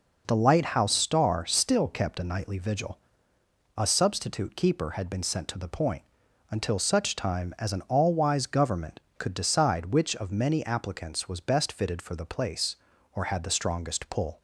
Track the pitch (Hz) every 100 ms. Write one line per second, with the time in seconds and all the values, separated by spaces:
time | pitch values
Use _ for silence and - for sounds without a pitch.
0 | _ _ - 113 117 165 - 127 104 -
1 | - 160 120 85 - - - 247 151 -
2 | 90 - 90 92 - 98 98 104 - -
3 | _ _ _ _ _ _ _ - 104 -
4 | 196 - - - 92 - 180 175 78 -
5 | 90 95 85 101 78 95 90 - 151 71
6 | _ _ _ _ _ 113 - 101 - 202
7 | 202 - 98 90 90 - 110 98 - 131
8 | 165 165 147 143 123 139 139 90 78 -
9 | _ _ - 95 92 - 143 85 87 143
10 | 160 - 98 101 135 156 - 117 101 90
11 | 82 76 - 90 - 143 - - 92 85
12 | - 82 82 - - 82 - - _ _
13 | _ - 90 92 82 - 92 85 82 -
14 | - - 78 -